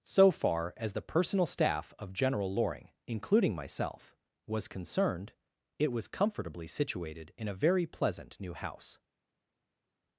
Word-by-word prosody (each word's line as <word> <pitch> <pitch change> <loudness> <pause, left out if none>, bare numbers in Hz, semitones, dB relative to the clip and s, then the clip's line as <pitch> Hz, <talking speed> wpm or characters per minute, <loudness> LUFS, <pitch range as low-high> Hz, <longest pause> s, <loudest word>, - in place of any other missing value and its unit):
So 195 0 +8
far 85 - 0
as 110 -3 -3
the - - -3
personal 180 +2 +2
staff - - +1
of 100 -2 -8
General 100 -2 +1
Loring 95 - -1 0.2
(including 120 - +3
myself) 70 -6 -4 0.3
was 110 0 -1
concerned, 90 -3 -1 0.4
it 150 -2 +2
was 115 -3 -2
comfortably 90 - -2
situated 80 - -3
in 110 - -5
a 100 - -2
very 175 - +4
pleasant - - -3
new 90 -3 -7
house. - - -5
110 Hz, 135 wpm, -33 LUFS, -, 0.4 s, So